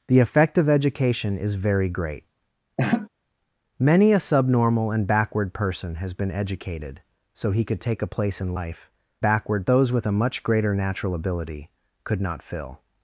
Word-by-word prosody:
The 130 0 +6
effect 150 - +4
of 160 -4 +4
education 130 -8 +1
is 105 +1 -2
very 95 -1 0
great. 85 -4 -6 1.5
Many 175 +11 +6
a 200 - +5
subnormal 120 -7 +3
and 110 -3 -1
backward 105 -2 0
person 95 -4 -4
has 95 +1 -7
been 95 0 -4
educated 90 -8 -7 0.3
so - - -2
he 115 +3 +1
could - - -4
take 115 -4 -3
a - - -2
place 100 -3 -2
in 90 -1 -4
life 90 -2 -8 0.3
backward 105 -2 0
those 130 0 +4
with 120 -3 -1
a - - 0
much 115 +5 -1
greater 110 -2 +1
natural 95 -1 -2
ability 80 -4 -6 0.3
could 110 -3 -3
not 85 -7 -5
fill. 65 - -10
105 Hz, 160 wpm, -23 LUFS, 95-120 Hz, 1.5 s, The